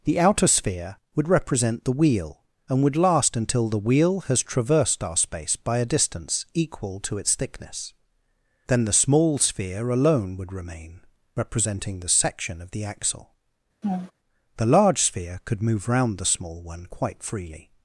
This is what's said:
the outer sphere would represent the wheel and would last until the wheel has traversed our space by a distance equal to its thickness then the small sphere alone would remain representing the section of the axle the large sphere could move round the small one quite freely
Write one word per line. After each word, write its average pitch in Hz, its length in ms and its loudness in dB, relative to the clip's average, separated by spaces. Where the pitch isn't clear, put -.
the 165 160 2
outer 175 280 4
sphere 90 500 0
would 151 140 0
represent 127 540 2
the 131 80 0
wheel 123 520 2
and 135 160 2
would 139 120 4
last 165 420 4
until 113 320 0
the 107 160 -2
wheel 160 360 4
has 123 200 0
traversed 127 640 0
our 85 140 -4
space - 380 -2
by 117 220 -4
a 120 80 0
distance - 720 -2
equal 107 460 -4
to - 180 -4
its - 160 0
thickness - 580 -10
then 123 180 2
the 104 80 0
small 151 440 4
sphere 104 540 -2
alone 123 460 2
would 92 140 -10
remain 85 500 -12
representing 104 640 -4
the 90 100 -8
section - 540 -2
of 90 80 -16
the 107 120 -8
axle - 520 -8
the 113 80 0
large 180 340 6
sphere 90 460 -4
could 101 180 -4
move 110 240 0
round 120 320 0
the 92 60 -8
small 85 360 -4
one 85 260 -14
quite - 360 -8
freely 85 480 -12